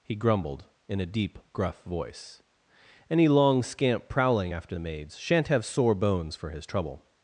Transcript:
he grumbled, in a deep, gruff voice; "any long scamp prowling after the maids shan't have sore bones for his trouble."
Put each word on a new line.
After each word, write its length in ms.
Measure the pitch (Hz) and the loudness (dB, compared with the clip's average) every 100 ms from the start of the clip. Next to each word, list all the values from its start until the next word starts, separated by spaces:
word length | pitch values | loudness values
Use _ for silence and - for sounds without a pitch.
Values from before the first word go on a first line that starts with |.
he 120 | - | -6
grumbled, 520 | 107 113 107 78 69 - _ - | -2 2 2 -2 -10 -14 _ -6
in 120 | 101 | -4
a 60 | |
deep, 320 | 90 110 98 - _ | -2 -2 -2 -4 _
gruff 300 | - 90 - | -4 -4 -4
voice; 580 | 87 87 60 - - - _ _ _ _ - - _ | -8 -6 -6 -12 -20 -20 _ _ _ _ -20 -20 _
"any 180 | 165 160 | 4 6
long 340 | 143 139 131 | 6 6 4
scamp 480 | 120 - 135 113 - | 0 -2 0 0 -2
prowling 440 | 139 131 113 90 | 0 2 2 0
after 260 | 85 - | -6 -8
the 60 | 85 | -8
maids 380 | 82 78 76 - | -6 -8 -12 -14
shan't 320 | - 170 147 | 0 0 2
have 160 | 139 | 0
sore 300 | 107 - 120 | 0 0 2
bones 400 | 101 101 92 80 | 2 2 0 -2
for 160 | - 80 | -10 -10
his 160 | 76 - | -10 -6
trouble." 380 | 101 78 67 _ _ | -4 -4 -10 _ _